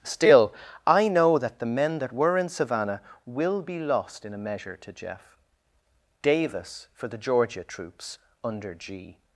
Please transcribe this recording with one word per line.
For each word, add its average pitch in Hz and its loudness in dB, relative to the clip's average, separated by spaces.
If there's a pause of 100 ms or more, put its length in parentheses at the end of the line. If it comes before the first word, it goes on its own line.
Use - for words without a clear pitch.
Still, 139 8 (320)
I 190 6
know 165 4
that 123 -6
the 120 -6
men 143 -2
that 131 -8
were 156 0
in 180 -2
Savannah 110 -4 (240)
will 165 -4
be 170 -10
lost 139 -4
in 104 -12
a 104 -10
measure 101 -8
to - -18
Jeff. 92 -16 (840)
Davis, 143 -2
for - -12
the 113 -10
Georgia 117 0
troops, - -14 (260)
under 104 -8
G. 92 -16 (180)